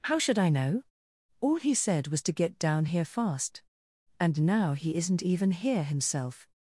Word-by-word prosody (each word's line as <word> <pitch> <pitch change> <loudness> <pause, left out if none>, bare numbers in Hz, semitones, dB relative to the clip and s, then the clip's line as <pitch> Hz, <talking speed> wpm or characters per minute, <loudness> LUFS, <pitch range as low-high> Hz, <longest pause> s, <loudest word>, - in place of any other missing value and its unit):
"How 315 +1 +1
should 260 -8 +2
I 180 -3 +4
know? 150 - +1 0.6
All 300 +5 +2
he 290 -3 +1
said 170 - +1
was 150 -1 -1
to 180 - +1
get 170 -2 -2
down 155 -1 +1
here 170 +1 0
fast. 165 - -3 0.6
And 165 -3 +2
now 185 -2 +3
he 160 +3 -3
isn't 175 +2 0
even 180 +1 +1
here 210 - -1
himself." 140 -3 -3
170 Hz, 180 wpm, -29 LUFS, 150-210 Hz, 0.6 s, I